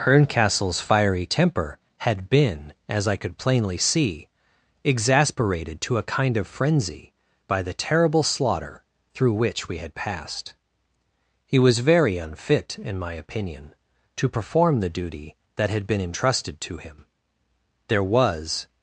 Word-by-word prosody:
Herncastle's 115 - +4
fiery 100 -5 +2
temper 120 - 0 0.2
had 95 0 -2
been, 95 - +2 0.2
as 105 0 -1
I 100 -3 +1
could 90 - -9
plainly 115 -9 0
see, 120 - +1 0.5
exasperated 115 - +2
to 125 - -1
a 105 - -3
kind 130 -3 +1
of 100 -4 -2
frenzy 145 +5 -2 0.3
by 95 -1 0
the 90 -1 -7
terrible 160 0 +3
slaughter - - -1 0.3
through 125 -3 +2
which 110 -2 -2
we - - -6
had - - -12
passed. - - -7 0.9
He 135 - +3
was 125 -2 +6
very 155 - +4
unfit, 85 - -2
in 100 - -7
my 85 -2 -7
opinion, 80 -3 -9 0.4
to 135 - 0
perform 145 - +2
the 95 -3 -2
duty 80 -3 -9 0.2
that 105 -1 +1
had 105 -1 -3
been 105 0 -1
entrusted 85 -2 -1
to - - -7
him. - - -18 0.8
There 105 -3 +2
was 95 -7 0
105 Hz, 140 wpm, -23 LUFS, 90-130 Hz, 0.9 s, was